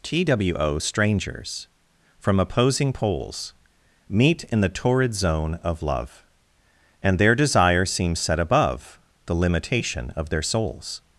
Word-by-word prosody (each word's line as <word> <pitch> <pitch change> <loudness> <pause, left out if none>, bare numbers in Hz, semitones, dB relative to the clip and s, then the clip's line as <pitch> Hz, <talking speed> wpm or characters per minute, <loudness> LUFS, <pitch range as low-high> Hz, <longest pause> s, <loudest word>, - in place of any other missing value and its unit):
TWO 100 - 0
strangers, 105 +4 -2 0.5
from 100 -2 +1
opposing 130 +7 +2
poles, 105 -7 -5 0.6
Meet 140 - +3
in 115 -3 -1
the 95 -2 +2
torrid 125 -1 +1
zone 80 -4 -2
of 85 -1 -4
Love: 65 -5 -6 0.7
And 95 -2 +1
their 110 +3 +6
desire 95 -11 +4
seems 85 -1 -1
set 85 -1 0
above 85 - 0 0.3
The 85 - -3
limitation 85 -7 -1
of 80 -1 -6
their 80 -1 -2
souls. 110 +1 -4
95 Hz, 125 wpm, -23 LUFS, 85-120 Hz, 0.7 s, their